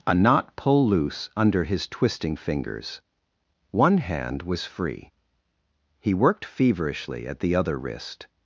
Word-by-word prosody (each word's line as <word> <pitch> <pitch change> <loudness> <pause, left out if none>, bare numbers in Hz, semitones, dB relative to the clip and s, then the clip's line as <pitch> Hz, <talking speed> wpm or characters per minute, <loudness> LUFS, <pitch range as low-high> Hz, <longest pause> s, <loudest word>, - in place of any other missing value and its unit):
A - - +4
knot 115 +11 +4
pull 140 -2 +4
loose 80 -9 0
under 105 -5 +4
his 75 - -3
twisting 80 -1 -1
fingers. 70 -3 -6 0.7
One 185 +3 +5
hand 70 - -5
was 90 -1 -4
free. - - -7 0.9
He 100 - 0
worked 190 - +3
feverishly 75 - -1
at - - -9
the 90 0 0
other 90 -5 0
wrist. - - -10
90 Hz, 135 wpm, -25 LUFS, 75-120 Hz, 0.9 s, One